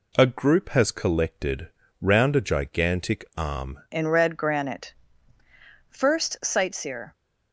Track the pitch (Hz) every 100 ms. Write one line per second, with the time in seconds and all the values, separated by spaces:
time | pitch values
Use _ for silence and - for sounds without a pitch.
0 | _ - 131 - 135 170 - 139 110 -
1 | 98 82 82 _ 73 67 82 _ _ _
2 | 92 104 135 143 104 76 71 - 85 90
3 | - 107 - - 76 69 67 69 _ 160
4 | 160 165 165 160 151 147 139 117 - _
5 | _ _ _ _ _ _ - - _ -
6 | 269 320 - - - 214 185 - 143 123
7 | 160 _ _ _ _